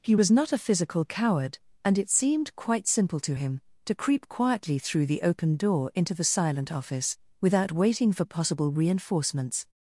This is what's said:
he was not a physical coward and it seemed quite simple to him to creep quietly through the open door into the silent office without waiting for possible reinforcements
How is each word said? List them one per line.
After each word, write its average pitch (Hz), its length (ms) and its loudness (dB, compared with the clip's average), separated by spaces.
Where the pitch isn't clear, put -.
he 220 120 4
was 202 180 4
not 269 220 4
a 269 80 0
physical 170 440 0
coward 170 540 -2
and 196 140 4
it 202 100 -2
seemed 294 460 0
quite 226 320 -2
simple 185 340 0
to 143 140 -4
him 135 300 -4
to 175 80 -2
creep - 340 -2
quietly 240 480 -2
through 147 300 0
the 147 160 -2
open 165 340 2
door 156 380 0
into 180 180 0
the 165 120 -4
silent 147 460 0
office 135 460 -6
without 190 320 2
waiting 208 400 2
for 175 140 -2
possible 147 440 -2
reinforcements 156 960 -2